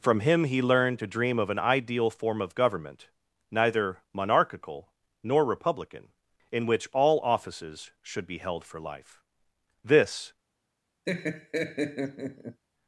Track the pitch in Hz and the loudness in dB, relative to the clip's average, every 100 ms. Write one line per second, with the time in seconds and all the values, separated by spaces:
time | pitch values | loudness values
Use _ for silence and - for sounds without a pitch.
0 | 127 110 123 170 151 131 123 127 127 123 | 2 2 4 2 2 0 4 4 4 -2
1 | 107 113 123 120 101 101 107 135 117 120 | -6 -2 0 0 0 0 2 0 0 0
2 | 113 - 113 107 95 - 123 95 76 71 | 0 0 -4 -2 -4 2 2 0 -10 -18
3 | - _ _ _ _ 110 117 113 101 92 | -20 _ _ _ _ 2 2 2 -2 -4
4 | _ 98 98 135 170 - - 73 - _ | _ -6 2 2 2 -4 -12 -14 -16 _
5 | _ _ 110 147 135 98 165 135 80 - | _ _ 0 2 2 0 -2 -2 -8 -14
6 | - _ _ _ _ 120 117 113 - 131 | -20 _ _ _ _ -2 2 0 0 2
7 | 147 156 120 113 - - 80 78 - _ | 4 4 2 -2 -2 -12 -14 -14 -18 _
8 | - 110 90 85 90 85 - 82 80 71 | -10 -10 -8 -8 -6 -8 -10 -14 -12 -14
9 | - _ _ _ _ _ _ _ 113 147 | -18 _ _ _ _ _ _ _ 4 4
10 | 104 - - _ _ _ _ _ _ _ | 4 -4 -14 _ _ _ _ _ _ _
11 | - 180 156 - - 165 165 - 147 - | -6 -4 -6 -8 -8 -6 -6 -4 -6 -4
12 | 139 143 135 - - - _ _ | -8 -8 -14 -12 -16 -16 _ _